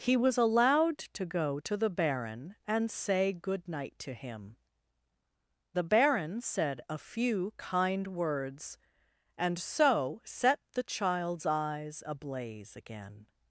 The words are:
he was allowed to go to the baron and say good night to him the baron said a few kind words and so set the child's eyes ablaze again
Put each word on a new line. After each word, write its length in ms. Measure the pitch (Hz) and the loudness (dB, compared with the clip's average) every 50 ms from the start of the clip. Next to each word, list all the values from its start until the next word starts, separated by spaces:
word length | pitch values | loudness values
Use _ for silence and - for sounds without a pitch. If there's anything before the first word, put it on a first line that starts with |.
he 160 | - 247 254 | 2 4 4
was 180 | 240 240 262 247 | 4 4 4 4
allowed 600 | 254 233 226 220 233 240 262 285 302 320 330 311 | 4 4 4 6 6 6 6 6 6 4 2 0
to 300 | - - - _ - 190 | -4 -10 -14 _ -6 -6
go 320 | 170 - 175 160 147 139 147 | -2 0 0 0 0 0 -2
to 180 | - - 208 | -2 -4 -2
the 140 | 202 220 214 | 0 0 0
baron 640 | 175 180 170 151 135 127 117 110 110 117 131 175 214 _ _ | 2 2 2 2 2 0 -2 -6 -8 -8 -10 -12 -14 _ _
and 240 | - 214 226 226 220 | -2 0 0 0 -2
say 420 | - - - - 190 185 190 196 | -4 -6 -2 0 2 2 2 0
good 360 | 190 175 - 190 190 190 - | -2 -4 -4 -4 -4 -4 -4
night 260 | - 165 143 139 - _ _ | -6 -6 -6 -6 -6 _ _
to 160 | - 139 123 | -10 -10 -10
him 420 | - - 127 117 110 101 101 113 _ _ _ _ _ _ _ _ _ _ _ _ _ _ _ _ _ _ _ _ _ _ _ - | -10 -8 -10 -10 -10 -10 -14 -16 _ _ _ _ _ _ _ _ _ _ _ _ _ _ _ _ _ _ _ _ _ _ _ -2
the 100 | 180 170 | -2 2
baron 580 | 165 208 226 269 302 269 202 156 156 190 233 | 4 6 6 6 6 4 2 0 -2 -4 -4
said 400 | - - - 202 165 143 139 127 - - | -6 -4 0 0 0 0 0 -4 -6 -6
a 80 | 156 | -8
few 560 | 156 - - - 226 240 247 220 190 175 208 _ | -8 -8 -8 -4 0 0 2 2 0 -2 -2 _
kind 500 | - - - - 180 185 185 190 190 196 | -10 -8 -2 0 2 2 2 0 -2 -4
words 720 | 190 190 170 175 156 147 139 135 135 135 143 - - - _ _ _ _ _ _ _ _ _ _ _ _ | -4 -2 -2 0 0 0 -2 -2 -4 -8 -10 -14 -14 -16 _ _ _ _ _ _ _ _ _ _ _ _
and 220 | - 180 175 175 170 | -2 0 0 0 -2
so 600 | - - - - 302 285 220 156 131 131 156 226 _ | -6 -8 2 4 6 6 6 4 0 -2 -4 -8 _
set 340 | - - - - 254 285 _ _ _ _ | -16 -6 2 4 4 4 _ _ _ _
the 80 | 247 | -4
child's 640 | 247 - - - 214 185 180 180 175 170 175 160 - | -4 -4 -4 -2 0 0 0 0 0 -2 -4 -2 0
eyes 560 | 160 151 156 151 151 151 147 151 151 151 - - | 0 2 2 0 -2 -4 -4 -8 -10 -10 -10 -8
ablaze 680 | - 151 139 151 143 135 131 123 117 110 107 101 - - | -8 -8 -6 -6 -6 -6 -6 -6 -6 -8 -12 -14 -14 -16
again 520 | 120 - - 113 107 101 101 104 104 107 _ _ _ _ _ | -16 -14 -12 -12 -10 -10 -12 -14 -18 -20 _ _ _ _ _